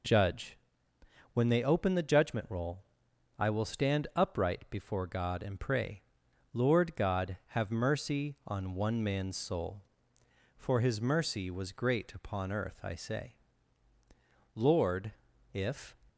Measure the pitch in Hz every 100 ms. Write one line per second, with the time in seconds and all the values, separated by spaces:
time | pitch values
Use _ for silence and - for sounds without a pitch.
0 | - 110 92 80 - - _ _ _ _
1 | - - - - 120 120 127 170 190 180
2 | 147 147 156 117 - 90 85 92 _ _
3 | _ _ _ - 107 107 107 - 139 147
4 | 143 - 196 - 90 87 - 104 - 101
5 | 90 92 90 90 101 95 - 131 107 101
6 | _ _ _ _ _ 117 127 170 170 -
7 | 98 92 92 92 _ 117 104 113 123 147
8 | - 143 143 139 - 101 95 92 104 113
9 | 104 98 95 - - 90 85 101 _ _
10 | _ _ _ _ _ _ - 123 123 107
11 | 120 160 156 107 90 90 92 - 120 120
12 | - 95 - 101 95 104 - - 98 85
13 | - 110 - _ _ _ _ _ _ _
14 | _ - _ _ _ - 123 165 101 90
15 | 104 - _ _ _ 98 98 147 - -
16 | _